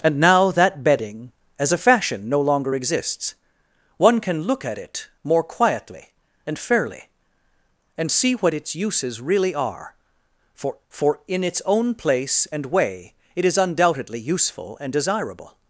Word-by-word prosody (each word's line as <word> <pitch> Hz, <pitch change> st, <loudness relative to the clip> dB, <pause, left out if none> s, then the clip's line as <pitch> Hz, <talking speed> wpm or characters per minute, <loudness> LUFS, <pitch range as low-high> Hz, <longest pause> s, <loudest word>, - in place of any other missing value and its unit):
And 155 Hz, -3 st, +2 dB
now 185 Hz, +3 st, +7 dB
that 175 Hz, -6 st, +2 dB
bedding 120 Hz, -4 st, 0 dB, 0.3 s
as 140 Hz, +3 st, +2 dB
a 175 Hz, -, +3 dB
fashion 195 Hz, -, +3 dB
no 145 Hz, +3 st, +1 dB
longer 140 Hz, -2 st, 0 dB
exists, 130 Hz, -2 st, -2 dB, 0.6 s
one 225 Hz, +5 st, +5 dB
can 180 Hz, -7 st, -3 dB
look 265 Hz, +8 st, -3 dB
at -, -, -6 dB
it 445 Hz, -3 st, -10 dB, 0.2 s
more 165 Hz, +2 st, +3 dB
quietly -, -, -2 dB, 0.4 s
and -, -, -5 dB
fairly, -, -, -2 dB, 0.9 s
and 160 Hz, 0 st, -3 dB
see 255 Hz, 0 st, +5 dB
what 180 Hz, -10 st, 0 dB
its 155 Hz, +1 st, -6 dB
uses 135 Hz, -, -2 dB
really 185 Hz, +5 st, 0 dB
are, -, -, -6 dB, 0.6 s
for -, -, -7 dB
for 145 Hz, 0 st, -1 dB
in 185 Hz, -1 st, -3 dB
its 175 Hz, -, -1 dB
own 230 Hz, +5 st, +1 dB
place 130 Hz, -8 st, +1 dB
and 150 Hz, -2 st, -6 dB
way 90 Hz, -7 st, -2 dB, 0.2 s
it 180 Hz, +1 st, 0 dB
is 180 Hz, -, +3 dB
undoubtedly 170 Hz, -, +1 dB
useful 165 Hz, +9 st, -1 dB
and 135 Hz, -2 st, -7 dB
desirable. 190 Hz, +9 st, -3 dB
165 Hz, 155 wpm, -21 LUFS, 140-190 Hz, 0.9 s, now